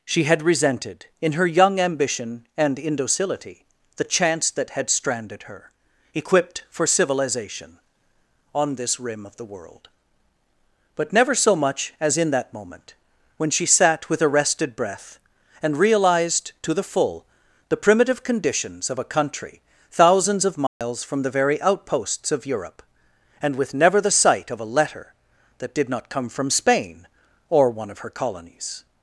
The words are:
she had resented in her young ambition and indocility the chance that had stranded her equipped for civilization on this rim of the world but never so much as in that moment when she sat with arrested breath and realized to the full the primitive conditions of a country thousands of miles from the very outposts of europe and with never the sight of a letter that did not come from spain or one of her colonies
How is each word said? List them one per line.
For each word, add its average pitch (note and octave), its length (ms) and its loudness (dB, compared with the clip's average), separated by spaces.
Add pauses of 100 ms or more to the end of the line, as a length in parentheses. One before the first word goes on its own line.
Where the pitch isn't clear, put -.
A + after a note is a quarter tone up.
she - 180 0
had D#3 200 2
resented C3+ 640 0 (160)
in D#3+ 120 -2
her F3+ 140 0
young F#3 320 4
ambition C3+ 680 -4 (100)
and C#3+ 220 0
indocility C#3 840 -4 (320)
the D#3 60 -4
chance D#3+ 480 0
that - 200 -4
had C3+ 180 -6
stranded A2 540 -4
her - 280 -18 (420)
equipped F3 560 2
for E3 180 -2
civilization B2+ 920 -2 (760)
on D3 220 0
this A#2+ 240 -6
rim A2 260 -8
of G2+ 100 -18
the A#2+ 100 -12
world F#2 440 -18 (1040)
but D3+ 160 -4
never A#3 240 4
so G#3 200 4
much C#3 440 -4
as D3+ 180 0
in E3 140 0
that B2 220 -2
moment F2+ 400 -16 (440)
when D#3 120 -2
she E3+ 160 -2
sat D#3+ 440 2
with D#3+ 120 0
arrested C#3+ 540 0
breath - 440 -8 (420)
and D3+ 160 -2
realized F3+ 760 2 (100)
to D#3+ 100 -2
the F#3+ 100 -2
full A#2 460 -2 (420)
the D#3+ 80 0
primitive A#3 460 4
conditions B2 680 -4
of B2+ 80 -4
a B2 60 -6
country - 580 -4 (280)
thousands F#3 540 4
of F#3+ 140 -2
miles B2 440 -4
from C#3 200 -6
the C3 80 -2
very C#3 320 2
outposts E3+ 680 -2
of C#3 160 -4
europe G2 360 -6 (580)
and C#3+ 160 -2
with C3 180 -2
never F3 260 4
the G3+ 100 0
sight B2+ 400 2
of A2+ 100 -8
a A2+ 140 -10
letter C#3 400 -2 (440)
that - 160 -10
did C#3+ 140 0
not B2 220 -6
come B2+ 180 -4
from C3+ 220 -4
spain G2 580 0 (400)
or C3+ 220 6
one G#2+ 200 -8
of - 100 -16
her - 100 -12
colonies - 760 -8 (180)